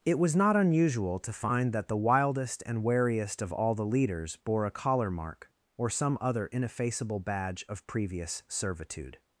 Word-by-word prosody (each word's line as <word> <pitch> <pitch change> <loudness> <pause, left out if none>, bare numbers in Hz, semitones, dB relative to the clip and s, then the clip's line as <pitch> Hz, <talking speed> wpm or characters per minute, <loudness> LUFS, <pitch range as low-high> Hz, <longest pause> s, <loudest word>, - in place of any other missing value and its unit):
It 170 +2 +3
was 175 -2 +3
not 205 +3 +6
unusual 160 - +3
to 115 +6 -7
find 125 +2 0
that 110 -2 -2
the 110 - -2
wildest 130 +3 +2
and 115 -2 -3
wariest 115 -4 +1
of 100 -5 -5
all 115 +1 +1
the 105 0 -3
leaders 95 -10 0
bore 110 +5 -1
a 105 - -2
collar 125 -4 0
mark 80 -2 -9 0.3
or 120 -1 -1
some 140 +3 +1
other 120 -5 -1
ineffaceable 120 -2 -3
badge 95 -2 -4
of 105 -2 -9
previous 90 -6 -4
servitude. 80 -7 -6
110 Hz, 170 wpm, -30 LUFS, 100-130 Hz, 0.3 s, not